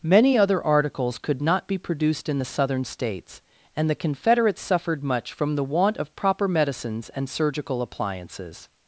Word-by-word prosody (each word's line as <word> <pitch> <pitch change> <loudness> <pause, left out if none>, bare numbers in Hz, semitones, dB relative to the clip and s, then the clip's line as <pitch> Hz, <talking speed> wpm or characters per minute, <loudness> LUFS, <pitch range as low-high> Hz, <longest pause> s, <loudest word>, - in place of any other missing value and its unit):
Many 215 +11 +7
other 200 -4 +4
articles 150 -5 +1
could 145 -1 -3
not 175 +5 +2
be 195 - -1
produced 155 -4 -2
in 145 -2 -1
the 130 - -1
Southern 135 0 -1
States, 110 -9 -7 0.3
and 155 +1 0
the 155 - +2
Confederates 215 - +2
suffered 170 -5 -1
much 125 -4 -2
from 150 0 -1
the 140 - 0
want 175 +10 +1
of 150 0 -6
proper 195 0 +1
medicines 135 - -1
and 135 -1 -5
surgical 145 -4 -2
appliances. 95 -6 -7
150 Hz, 170 wpm, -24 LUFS, 130-175 Hz, 0.3 s, Many